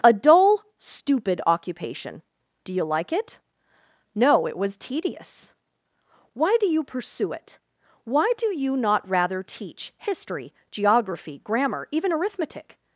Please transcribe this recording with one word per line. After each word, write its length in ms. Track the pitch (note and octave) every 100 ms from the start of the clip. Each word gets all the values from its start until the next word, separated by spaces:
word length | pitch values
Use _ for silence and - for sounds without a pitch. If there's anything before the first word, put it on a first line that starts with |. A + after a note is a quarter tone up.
"A 100 | A#3+
dull, 500 | G#3 D4 F4 G4 G#4 _ _
stupid 600 | - - - C4+ G3+ F3+
occupation; 760 | - E3+ - E3+ C3+ - - E2 _ _ _ _
do 100 | -
you 100 | F#3
like 300 | D#3+ D#3 -
it?" 260 | E4+ A4 - _ _ _ _ _ _ _
"No 320 | G#3 C4 A3+ D#3+
it 100 | -
was 180 | G3
tedious." 800 | G3 - C4+ - - - - - _ _ _ _ _ _ _ _
"Why 240 | A#3 E4 A4+
do 60 |
you 180 | G4 D#4
pursue 500 | C#4 B3+ - - F#3
it? 260 | - - - _ _ _ _
Why 300 | - C4+ G4+ A#4+
do 100 | A4+
you 280 | E4+ C4+
not 320 | C4 A3+ G#3+ F#3
rather 360 | F#3 F3+ F#3
teach 520 | F#3+ - F#3+ - - _
history, 560 | - F#4 - E3 B2+ _ _
geography, 680 | A3 G3+ A#3 F#3+ F3 - C#3
grammar, 440 | - A3+ C4+ D3 C#3
even 220 | D4+ F#4
arithmetic?" 640 | D#4+ G4 - D#4 - - - _